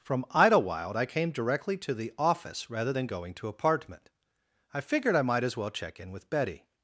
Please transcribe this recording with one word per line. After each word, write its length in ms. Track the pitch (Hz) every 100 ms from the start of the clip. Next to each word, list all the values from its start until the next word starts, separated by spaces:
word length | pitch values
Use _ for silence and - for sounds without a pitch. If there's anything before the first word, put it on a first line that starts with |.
From 240 | - 131 131
Idlewild, 640 | - 208 208 95 82 85 -
I 80 |
came 240 | 127 156 165
directly 480 | 139 117 143 - 190
to 160 | -
the 180 | 113 113 -
office 540 | 156 170 - - -
rather 200 | 110 117
than 160 | 135 127
going 280 | 92 87
to 160 | 87 110
apartment. 600 | 101 156 160 - 82 _ _ _ _ _ _ _
I 60 | 143
figured 340 | - 302 254
I 80 | 165
might 220 | 127 120
as 140 | 123 117
well 120 | 104
check 300 | - 85 -
in 100 | 92
with 200 | 95 _
Betty. 400 | 151 113 80 _ _